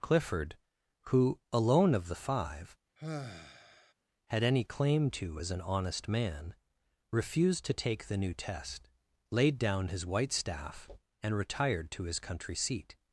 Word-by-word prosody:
Clifford, 145 - +1 0.5
who, 130 0 +4
alone 130 - +7
of 90 -5 -2
the 85 - -5
five, - - -4 1.5
had 110 0 -1
any 125 0 +5
claim 145 +4 +2
to 85 -7 -6
as 85 +3 -5
an 90 -1 -3
honest 95 -1 -2
man, 95 -7 -2 0.6
refused 165 +10 +2
to 140 - 0
take 115 -5 -2
the 105 - -3
new 95 -3 -2
test, 60 - -8 0.4
laid 135 +5 +4
down 95 -6 +1
his 90 -1 -5
white 120 +9 0
staff, - - -3 0.3
and 105 0 -1
retired 105 - -1
to 95 - -7
his 85 -1 -2
country - - -8
seat. - - -2
110 Hz, 140 wpm, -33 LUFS, 90-130 Hz, 1.5 s, alone